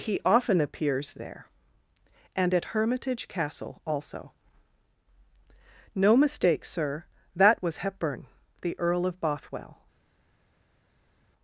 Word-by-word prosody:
He 215 -3 -2
often 235 -6 +5
appears 145 -1 -2
there, - - -12 0.9
and 185 -1 +2
at 175 - -1
Hermitage 245 +3 -1
Castle 160 -4 -5
also. 150 -2 -5 1.6
No 205 +3 +6
mistake, 275 - +3
sir, 150 0 -3 0.3
that 200 +5 +7
was 170 -3 -3
Hepburn, 165 -10 -4 0.4
the 175 - -4
Earl 175 +1 +1
of 185 0 -4
Bothwell. 150 -3 -5
180 Hz, 100 wpm, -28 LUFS, 155-210 Hz, 1.6 s, that